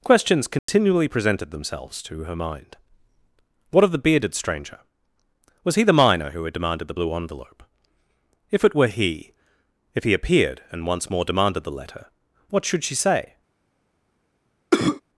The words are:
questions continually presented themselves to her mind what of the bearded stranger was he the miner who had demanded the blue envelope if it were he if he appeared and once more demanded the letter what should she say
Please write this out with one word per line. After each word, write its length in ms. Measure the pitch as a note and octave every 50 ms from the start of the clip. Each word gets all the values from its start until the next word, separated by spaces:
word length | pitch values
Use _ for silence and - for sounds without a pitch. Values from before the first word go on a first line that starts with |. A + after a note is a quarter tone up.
| _
questions 440 | - B3+ G#3+ - - F#3+ D3 A#2+
continually 600 | - - C#3 _ - - G3+ G#3+ G3 F#3 E3+ D#3+
presented 440 | D3+ - A#2+ G2+ G#2+ G2+ F#2 F2 D2+
themselves 520 | D#2 D2+ D2 - - C#2 B1+ C2 - - -
to 200 | - - D#2 D#2
her 120 | E2 E2+
mind 420 | E2+ E2+ D#2+ D#2 C#2 - _ - _ _ _ _ _ _ _ _ _ _ _ _ _ _ _ _ _ _ _
what 140 | - F#3 G3+
of 80 | F#3+
the 60 | E3 D3
bearded 360 | - D#3 D#3 D3 A2+ F#2 -
stranger 440 | - - - E2+ D2 C#2+ - - - _ _ _ _ _ _ _ _ _ _ _ _ _ _ _ _
was 120 | _ F3 D3+
he 100 | G3+ A3+
the 80 | G#3
miner 380 | F3 D3+ C3+ A#2 F#2 E2 D2+ C#2+
who 140 | D2+ E2+ E2
had 100 | E2+ E2
demanded 340 | F2 F2 E2+ E2 D#2+ E2 D2+
the 60 |
blue 200 | - F2+ E2+ D#2+
envelope 520 | E2 E2+ E2+ D#2+ D2+ C2+ - - _ _ - _ _ _ _ _ _ _ _ _ _ _ _ _ _ _ _ _
if 120 | - G3+ -
it 120 | G3+ -
were 100 | D3 C3
he 460 | A2+ F#2 A#2 G#2 F2 E2 D2+ - _ _ _ _ _ _ _ _ _ _ _ _ _ _
if 80 | - -
he 100 | A2+ G2
appeared 480 | F2 - - F3+ D#3+ F#2+ C#2 C2 - - _
and 160 | - E2+ E2
once 220 | E2+ F2+ F2 - -
more 160 | F#2 F2+ F2
demanded 400 | - - F#2+ G2 G2+ F2+ F#2 D#2
the 60 | E2
letter 380 | C#2+ C2+ C2+ - - - - _ _ _ _ _ _ _ _ _
what 160 | G3 G3 -
should 180 | - - E3 -
she 100 | - C3+
say 420 | - - G3 F3 G#2 - - _ _ _ _ _ _ _ _ _ _ _ _ _ _ _ _ _ _ _ _ _ _ _ _ _ _ _ _ - - - - - - _ _ _